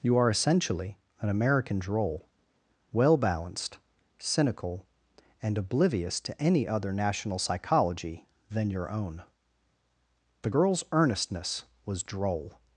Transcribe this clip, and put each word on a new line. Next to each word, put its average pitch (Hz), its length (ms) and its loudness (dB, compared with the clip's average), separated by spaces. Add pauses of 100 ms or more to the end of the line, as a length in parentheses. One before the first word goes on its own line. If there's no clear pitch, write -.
You 123 140 4
are 120 140 6
essentially 104 640 0 (240)
an 104 80 0
American 117 480 2
droll, 95 480 -2 (680)
well 139 260 6
balanced, 90 600 -2 (400)
cynical 98 680 -2 (560)
and 107 140 0
oblivious 104 640 0
to - 220 -8
any 151 260 2
other 101 240 -2
national 101 460 -2
psychology 87 880 -2 (240)
than 107 200 0
your 92 200 -4
own." 92 320 -6 (1160)
The 113 100 -2
girl's 170 440 2
earnestness 110 720 0 (200)
was 95 200 -4
droll. 95 560 -4 (160)